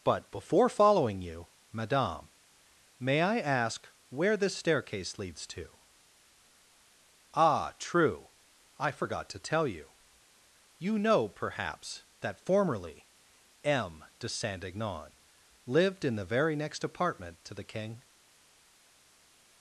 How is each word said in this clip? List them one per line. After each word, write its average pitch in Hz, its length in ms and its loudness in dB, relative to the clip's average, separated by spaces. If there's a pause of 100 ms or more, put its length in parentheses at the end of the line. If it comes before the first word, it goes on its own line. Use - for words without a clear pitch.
"But 104 280 2
before 175 380 4
following 160 520 4
you, 85 260 -10 (240)
madame, 110 600 -2 (680)
may 135 220 2
I 202 160 2
ask 135 500 0 (220)
where 180 260 0
this 190 220 0
staircase 117 640 -2
leads 90 280 -8
to?" - 300 -12 (1600)
"Ah, 131 420 4
true; 113 520 2 (500)
I 143 120 -2
forgot 101 380 -6
to - 100 -12
tell 156 280 0
you. 80 240 -8 (880)
You 208 180 -2
know, 196 320 4
perhaps, - 760 -8 (160)
that 104 220 -6
formerly 123 680 0 (540)
M. 101 400 0 (140)
de 120 100 -8
Saint 98 360 -6
Aignan 92 520 -8 (520)
lived 180 360 2
in 131 120 0
the 101 100 -6
very 135 300 0
next 151 280 -6
apartment 143 600 -6
to - 100 -16
the 101 100 -10
king?" 113 400 -10 (1600)